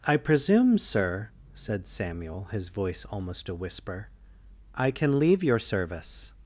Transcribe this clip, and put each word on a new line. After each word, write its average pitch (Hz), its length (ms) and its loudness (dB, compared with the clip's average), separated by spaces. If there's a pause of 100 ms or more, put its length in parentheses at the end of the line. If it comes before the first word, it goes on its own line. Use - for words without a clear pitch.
"I 147 140 2
presume, 202 600 4
sir," 98 500 0 (240)
said - 340 -4
Samuel, 85 640 -6
his 92 180 -4
voice 92 360 -4
almost 92 440 -8
a 92 40 -6
whisper, 90 540 -8 (680)
"I 131 160 0
can 139 300 2
leave 180 240 4
your 123 160 4
service." 87 760 -4 (120)